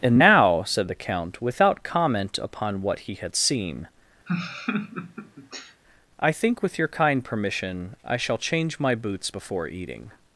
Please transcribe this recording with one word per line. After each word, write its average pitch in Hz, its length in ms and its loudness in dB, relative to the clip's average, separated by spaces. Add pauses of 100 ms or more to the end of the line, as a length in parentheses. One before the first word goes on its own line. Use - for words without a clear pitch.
"And 120 160 6
now," 120 520 8
said 98 220 -2
the 92 60 -6
Count, 87 460 -6
without 151 420 2
comment 120 600 0
upon 101 400 -4
what 98 180 -2
he 104 140 -10
had 87 200 -10
seen, 90 540 -2 (2250)
"I 156 120 2
think, 233 320 0
with - 160 -4
your 160 80 0
kind 143 360 0
permission, 95 720 -4 (100)
I 123 120 -2
shall 120 200 -2
change 165 420 -4
my 131 160 2
boots 107 340 -6
before 92 400 -6
eating. 65 440 -10 (240)